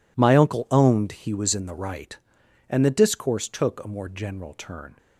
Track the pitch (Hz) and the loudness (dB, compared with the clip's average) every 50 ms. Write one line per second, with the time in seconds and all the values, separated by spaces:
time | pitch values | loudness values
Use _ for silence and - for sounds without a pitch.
0 | _ _ _ - 120 120 131 147 151 143 - 120 - _ 131 139 139 127 117 107 | _ _ _ 2 4 6 8 6 6 4 2 -8 -4 _ 2 4 6 6 4 2
1 | 104 98 - - - 110 104 98 104 101 - 101 95 90 85 87 95 95 92 71 | 0 -4 -8 -10 -8 -8 -6 -4 -4 -4 -4 -4 -6 -10 -10 -8 -8 -8 -8 -10
2 | 69 _ - _ _ _ _ _ _ _ _ _ _ _ 139 131 135 139 135 - | -14 _ -20 _ _ _ _ _ _ _ _ _ _ _ 0 2 2 2 4 4
3 | 214 214 - _ - 135 117 101 - - - - 151 117 - - - 101 104 101 | 2 2 2 _ -4 -4 -4 -4 -6 -10 -4 -2 -2 -2 -2 -6 -12 -10 -10 -10
4 | 95 92 95 98 104 101 98 95 90 76 73 - - - 90 78 71 - - _ | -10 -12 -10 -10 -10 -8 -8 -10 -12 -14 -16 -18 -14 -14 -14 -14 -14 -16 -20 _
5 | _ _ _ | _ _ _